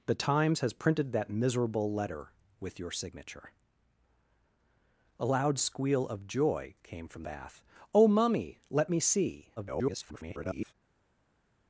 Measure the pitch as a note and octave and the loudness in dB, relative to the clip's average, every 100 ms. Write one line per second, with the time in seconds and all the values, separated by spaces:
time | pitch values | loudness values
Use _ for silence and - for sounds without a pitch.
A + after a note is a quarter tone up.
0 | - A2+ - D3 D#3 D#3+ B2 - D#3+ D3+ | 0 0 2 4 4 2 0 2 2 2
1 | C#3 A2+ G#2+ G#2 B2+ B2 A#2+ A2 G#2 G#2 | 0 -2 -2 0 2 2 0 0 0 -2
2 | G#2 D#2 - _ _ _ F#2+ - E2+ - | -4 -6 -12 _ _ _ -10 -8 -8 -6
3 | F2+ D2+ - - - _ _ _ _ _ | -8 -12 -16 -16 -20 _ _ _ _ _
4 | _ _ _ _ _ _ _ _ _ _ | _ _ _ _ _ _ _ _ _ _
5 | _ - A#2+ C3 C#3+ C#3 - - C3+ C#3 | _ -4 0 2 2 0 -2 -2 2 2
6 | C3 G#2+ G2 B2 D3+ E2 C2+ _ - F2 | 0 -6 -4 0 2 0 -6 _ -14 -12
7 | E2 D#2+ D#2 D2 C2 - _ - - G#3 | -12 -10 -10 -10 -12 -18 _ -20 2 6
8 | A3 G#3 A#3 F#3+ D#2 - _ C#3 D#3+ E3+ | 8 6 4 2 -2 -12 _ 0 2 0
9 | - G#3 D3 D2 - - G2+ - C#3+ - | 0 2 0 -4 -14 -12 -6 -2 -2 -4
10 | - - D#2+ - F#2 - - _ _ _ | -12 -12 -10 -6 -6 -6 -8 _ _ _
11 | _ _ _ _ _ _ | _ _ _ _ _ _